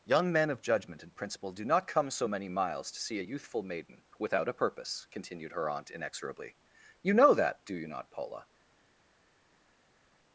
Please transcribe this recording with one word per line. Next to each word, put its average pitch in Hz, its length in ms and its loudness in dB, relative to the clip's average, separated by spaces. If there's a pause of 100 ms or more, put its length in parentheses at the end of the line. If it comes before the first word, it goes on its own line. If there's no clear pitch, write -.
"Young 165 280 4
men 156 180 4
of 131 120 -4
judgment 92 420 0
and 85 120 -20
principle 101 360 -8
do 95 120 -10
not 160 240 2
come 143 220 2
so 127 180 0
many 101 220 -2
miles 90 440 -2
to - 80 -12
see 107 200 -4
a 98 60 -4
youthful 110 420 -6
maiden, 87 400 -10 (160)
without 92 300 0
a 127 40 -2
purpose," - 580 -2
continued 82 420 -10
her 82 160 -2
aunt 73 200 -4
inexorably. - 680 -10 (440)
"You 190 120 2
know 247 220 10
that, - 300 2
do 92 120 -6
you 80 100 -6
not, 69 240 -10
Paula?" - 360 -8 (1900)